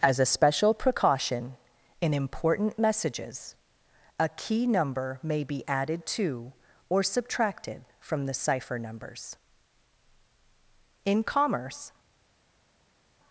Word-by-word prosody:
As 135 -1 +6
a 130 - +6
special 150 - +5
precaution 130 - +1 0.4
in 165 -3 +2
important 165 +10 0
messages 220 -1 -1 0.6
a - - +2
key 230 +2 -1
number 135 - 0
may 150 -2 -1
be 140 -1 -5
added 150 +5 -1
to 130 - -3 0.3
or 190 +2 +3
subtracted 220 - -1 0.2
from 140 -3 -3
the 135 - -4
cipher 130 -1 -1
numbers. 115 -1 -10 1.7
In 205 +3 +3
commerce 285 +5 -1
155 Hz, 100 wpm, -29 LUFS, 130-210 Hz, 1.7 s, As